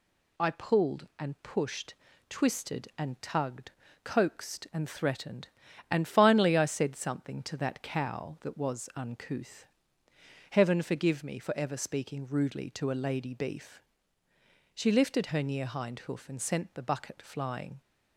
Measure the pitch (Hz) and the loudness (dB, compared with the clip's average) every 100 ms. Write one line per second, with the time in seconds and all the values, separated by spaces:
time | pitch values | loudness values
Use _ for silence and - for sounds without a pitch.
0 | _ _ _ _ 170 - - 220 156 139 | _ _ _ _ -2 -2 4 4 4 -2
1 | - - 147 139 - - 143 - - - | -10 -10 -8 -8 -4 -2 -2 -6 -12 -18
2 | _ _ _ - 269 - - - - - | _ _ _ 0 0 0 -6 -8 -8 -6
3 | 147 127 - 165 135 123 - _ _ _ | -6 -6 -2 0 0 -6 -18 _ _ _
4 | - - 180 - - - - 160 151 - | 0 4 4 0 -12 -12 -8 -6 -6 -2
5 | 151 131 123 120 - _ - - - 170 | -2 -2 -8 -12 -14 _ -20 -20 0 2
6 | 160 - 214 220 185 160 151 - 143 135 | 4 8 10 8 6 6 2 2 -2 -2
7 | 139 127 - 135 - 147 143 - - 165 | -6 -6 -8 -10 -8 -4 -4 -4 -6 -2
8 | 131 117 - 156 - - 139 123 - - | -2 -4 -10 -10 -10 -4 -4 -4 -8 -8
9 | 120 120 - 135 123 - - _ _ _ | -8 -10 -6 -8 -8 -18 -20 _ _ _
10 | _ _ - - - 202 185 175 160 151 | _ _ -20 -20 2 6 6 6 2 2
11 | 175 147 147 127 - - 143 139 - 139 | 2 2 -6 -8 -6 -4 -2 -4 -4 -4
12 | 135 143 131 143 143 139 131 - 135 131 | -4 -8 -2 0 0 -2 -8 -4 -2 0
13 | 139 131 127 123 131 - - - _ _ | 0 -2 -4 -6 -6 -6 -14 -20 _ _
14 | _ _ _ _ _ _ _ - 226 214 | _ _ _ _ _ _ _ 0 4 4
15 | 269 254 - 156 139 139 127 139 120 123 | 4 0 0 -2 0 -2 -4 -4 -6 -8
16 | - 127 - 135 - 170 - - 127 139 | -10 -10 -10 -8 -2 -2 -2 -8 -2 -2
17 | - - - - 131 123 - 135 _ _ | -4 -18 -12 -6 -6 -6 -10 -14 _ _
18 | _ | _